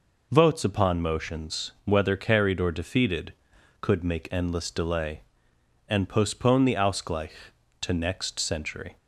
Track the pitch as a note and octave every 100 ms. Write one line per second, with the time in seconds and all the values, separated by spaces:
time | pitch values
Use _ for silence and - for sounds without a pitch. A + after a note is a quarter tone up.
0 | _ _ _ C3+ E3 - G#2+ G#2+ F#2+ F2
1 | E2 D#2+ - D#2+ D#2+ - - _ - G2+
2 | G2 G2 - A2 G2 F2+ F2+ E2 E2 B2+
3 | A#2+ E2+ F2+ - _ _ _ _ - F#2+
4 | F2 E2 - F2+ F2 E2+ - - E2 E2+
5 | D#2 D2+ _ _ _ _ _ _ _ G#2
6 | F#2 A2+ G2+ - B2 C3 C3 G2 G2 F#2+
7 | - D#2+ D#2+ - - _ _ _ - F2+
8 | E2+ F#2 - - - E2 D#2 - F2 -